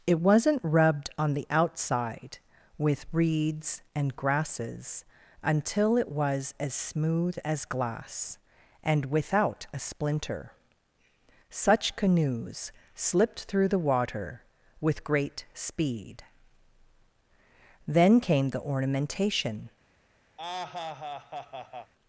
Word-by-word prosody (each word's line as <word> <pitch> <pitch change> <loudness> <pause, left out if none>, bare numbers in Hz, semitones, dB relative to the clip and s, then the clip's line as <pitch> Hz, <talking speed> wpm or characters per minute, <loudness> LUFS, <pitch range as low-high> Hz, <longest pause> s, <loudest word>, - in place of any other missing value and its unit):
It 175 -2 +5
wasn't 225 - +6
rubbed 160 -2 +4
on 150 -2 +1
the 145 - -4
outside 150 -7 -1 0.4
with 150 -2 0
reeds 155 -1 0
and 140 -3 -2
grasses 135 - -3 0.4
until 205 +9 +2
it 240 - +1
was 140 -2 -2
as 140 -3 -4
smooth 165 +3 -1
as 155 -2 -2
glass, 125 -3 -5 0.4
and 150 -3 +1
without 155 +9 +1
a - - -5
splinter. 150 +2 -4 1.0
Such 205 +1 +3
canoes 165 - 0 0.2
slipped 215 +5 +1
through 195 -2 +2
the 195 0 +2
water 125 - -1 0.4
with 155 -1 0
great 145 -1 -1
speed. 125 - -5 1.6
Then 180 +9 +8
came 140 - +2
the - - -4
ornamentation. 135 - -1
155 Hz, 90 wpm, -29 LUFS, 140-170 Hz, 1.6 s, Then